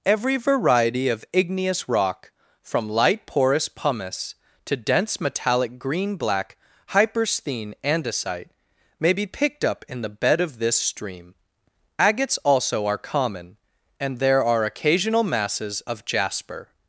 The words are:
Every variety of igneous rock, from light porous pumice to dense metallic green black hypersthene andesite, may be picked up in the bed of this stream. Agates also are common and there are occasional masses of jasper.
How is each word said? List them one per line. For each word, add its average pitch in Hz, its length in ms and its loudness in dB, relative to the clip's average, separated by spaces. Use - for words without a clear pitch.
Every 220 320 2
variety 131 720 4
of 113 220 -2
igneous 185 560 0
rock, 98 440 0
from 110 260 -2
light 127 360 2
porous 135 440 0
pumice 107 640 -6
to 147 100 -2
dense 131 460 0
metallic 127 560 -2
green 180 380 -4
black 107 420 -2
hypersthene 170 960 0
andesite, 120 680 -2
may 170 140 2
be 202 120 -2
picked - 380 -2
up 113 240 -2
in 127 140 -8
the 110 80 -4
bed 127 320 2
of 151 160 -4
this 113 180 0
stream. 90 600 -6
Agates 214 440 2
also 120 440 2
are 104 100 0
common 101 600 -4
and 135 180 -6
there 135 260 2
are 117 220 2
occasional 185 580 2
masses 107 580 -4
of 117 260 -8
jasper. 95 640 -4